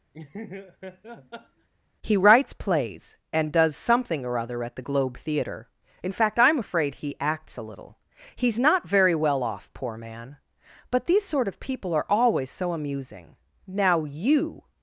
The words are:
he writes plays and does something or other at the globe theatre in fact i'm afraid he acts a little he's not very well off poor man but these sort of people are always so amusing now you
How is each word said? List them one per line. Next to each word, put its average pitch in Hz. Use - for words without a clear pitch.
he 214
writes 214
plays 127
and 156
does 160
something 233
or 123
other 120
at 117
the 131
globe 131
theatre 117
in 190
fact 214
i'm 294
afraid 160
he 143
acts 156
a 117
little 107
he's 233
not 302
very 185
well 147
off 110
poor 113
man 113
but 247
these 392
sort 254
of -
people 220
are 156
always 202
so 180
amusing 139
now 185
you 156